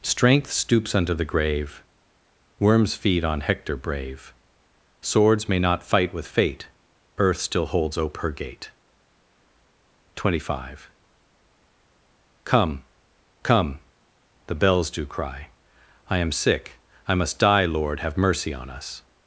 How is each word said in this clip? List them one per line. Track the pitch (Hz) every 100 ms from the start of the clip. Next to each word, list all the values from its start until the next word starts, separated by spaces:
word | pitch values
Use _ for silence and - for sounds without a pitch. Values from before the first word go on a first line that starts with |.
Strength | - - 123 143 139
stoops | - - 117 110
unto | 101 87
the | 82 80
grave, | 82 78 73 73 - _ _ _ _ _ _ _ _
Worms | 104 113 107
feed | - 104 87
on | 80 76
Hector | - 98 - 69
brave; | 78 71 67 65 - _ _ _ _ _ _ _
Swords | - 107 107 110 -
may | 92
not | 90 87
fight | - 101 90
with | 85
fate; | - - 87 67 - _ _ _ _ -
Earth | 98 87
still | - 90 78
holds | 90 78 80
ope | 78 -
her | 82
gate; | 73 67 - - _ _ _ _ _ _ _ _ _ _ _ _ _ _
twenty | - 101 82 - 67
five | 65 69 - _ _ _ _ _ _ _ _ _ _ _ _ _ _ _
Come, | - 123 85 69 - _ _ _ _ _
come! | - 113 82 71 _ _ _ _ _ _ -
the | 78
bells | 95 90 85
do | - 71
cry; | - 71 67 71 _ _ _ _ _ -
I | 92
am | 85
sick, | - - 78 - - _ _ -
I |
must | 92 87 -
die, | 107 101
Lord, | 90 80 76 76
have | 80 76
mercy | 95 85 -
on | 67 64
us! | 65 - - _ _